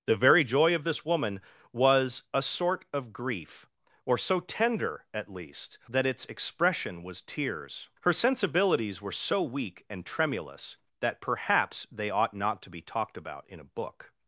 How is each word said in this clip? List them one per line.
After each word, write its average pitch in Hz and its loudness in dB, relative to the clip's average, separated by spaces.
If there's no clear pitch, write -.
The 113 6
very 135 8
joy 143 4
of 160 -2
this 156 -4
woman 127 0
was 131 4
a 135 2
sort 180 0
of 123 -4
grief, 110 -6
or 127 4
so 185 2
tender, 156 -2
at 104 -6
least, 85 -12
that 127 0
its 131 -2
expression 113 -2
was 90 -10
tears. 90 -6
Her 175 4
sensibilities 160 2
were 98 -6
so 196 0
weak 123 -6
and 95 -8
tremulous 95 -4
that - -2
perhaps - 0
they 107 -4
ought 101 2
not 101 -2
to - -16
be 87 -12
talked - -6
about 76 -12
in 90 -16
a 71 -16
book. - -10